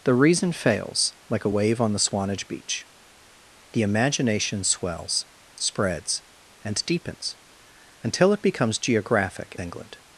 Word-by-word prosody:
The 130 - +4
reason 170 +7 +5
fails, 160 - +1
like - - -3
a - - +3
wave 105 +3 +1
on 110 -2 +2
the 100 - -2
Swanage 100 -1 0
beach; - - -6 0.9
the 115 - +1
imagination 110 -2 +1
swells, 90 - 0 0.3
spreads, - - -1 0.4
and 105 -1 -2
deepens, 170 0 -4 0.7
until 185 +3 +4
it 210 - -1
becomes 125 - +1
geographic 110 -4 0
England. 85 -1 -11
110 Hz, 125 wpm, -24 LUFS, 105-145 Hz, 0.9 s, reason